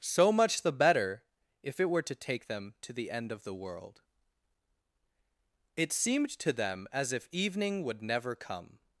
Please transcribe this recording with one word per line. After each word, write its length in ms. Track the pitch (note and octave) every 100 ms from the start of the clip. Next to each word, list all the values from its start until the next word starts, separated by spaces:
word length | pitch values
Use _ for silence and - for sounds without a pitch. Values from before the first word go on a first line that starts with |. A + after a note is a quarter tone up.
So 280 | - - F#3+
much 320 | A3 A3+ -
the 100 | E3+
better 500 | C3+ D3+ D#3 F#2+ G2 _ _ _ _
if 180 | C#3 -
it 60 |
were 160 | F#3 E3+
to 140 | -
take 320 | C3+ - B2 -
them 260 | G#2 G2+ _
to 100 | -
the 180 | B2 A2+
end 220 | A#2 A2+
of 120 | G#2+
the 100 | G#2
world! 480 | F#2+ F#2+ F2 F#2 - _ _ _ _ _ _ _ _ _ _ _ _ _ _ _ _ _ -
It 160 | E3
seemed 360 | - - C4+ D4 -
to 120 | D#3+
them 360 | A#2 G2+ F#2+ G2
as 220 | C3+ C3
if 160 | B2 -
evening 520 | F3 G3+ F#3+ G3+ G3+
would 180 | C#3 A2
never 340 | A2 A#2+ B2
come. 440 | A#2 - F2+ F2 - _ _